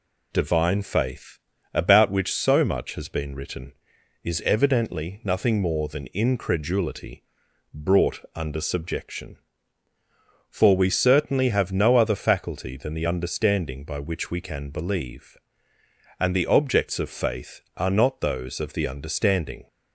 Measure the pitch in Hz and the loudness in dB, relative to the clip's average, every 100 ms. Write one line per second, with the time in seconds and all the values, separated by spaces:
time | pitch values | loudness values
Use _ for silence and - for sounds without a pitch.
0 | _ _ _ 98 76 82 85 101 - 85 | _ _ _ -2 2 2 2 0 0 -2
1 | 65 64 - - _ _ _ 78 90 101 | -2 -6 -16 -20 _ _ _ -2 6 6
2 | 101 98 92 - - 143 127 65 - - | 6 2 -2 -2 2 2 2 -2 -4 -8
3 | 73 76 71 67 69 67 67 _ _ _ | -4 -4 -4 -8 -8 -10 -12 _ _ _
4 | _ _ - 80 - 107 135 123 113 80 | _ _ -6 -4 0 2 4 2 0 -4
5 | 82 101 95 92 123 107 90 78 76 73 | -6 -6 -4 0 0 0 0 -2 -4 -6
6 | 67 95 120 120 - 85 73 98 78 - | -6 -2 0 0 -2 -2 0 -2 -2 -6
7 | 58 60 _ _ _ _ _ 76 76 98 | -12 -14 _ _ _ _ _ -8 2 4
8 | 76 - - - 78 76 - 87 82 71 | 4 0 -12 -6 -4 -4 -4 -4 -4 -6
9 | - - 58 - _ _ _ _ _ _ | -6 -14 -14 -18 _ _ _ _ _ _
10 | _ _ _ _ _ - 107 92 95 - | _ _ _ _ _ 4 4 6 2 2
11 | 123 139 - 135 131 101 95 95 107 127 | 4 4 2 0 0 0 0 2 4 4
12 | 110 98 - 95 - 76 67 67 78 80 | 2 0 2 0 -2 -8 -10 -8 -6 -2
13 | 82 87 85 - 107 101 73 67 71 73 | -2 -2 -4 0 2 2 -2 -8 -8 -8
14 | 71 82 - 87 - 73 71 76 87 98 | -6 -6 -4 -6 -6 -8 -6 -6 -2 -2
15 | 64 58 - _ _ _ _ _ _ _ | -4 -10 -18 _ _ _ _ _ _ _
16 | _ _ 92 90 82 117 147 90 - - | _ _ 0 2 4 2 4 0 0 -4
17 | 76 - 69 64 62 - _ - 92 98 | -6 -2 -4 -4 -12 -18 _ -4 0 2
18 | 127 - 76 65 64 - 76 - 71 69 | 2 2 -4 -4 -6 -8 -6 -4 -4 -6
19 | 76 - 104 95 76 55 - _ _ | -8 0 2 2 -2 -10 -16 _ _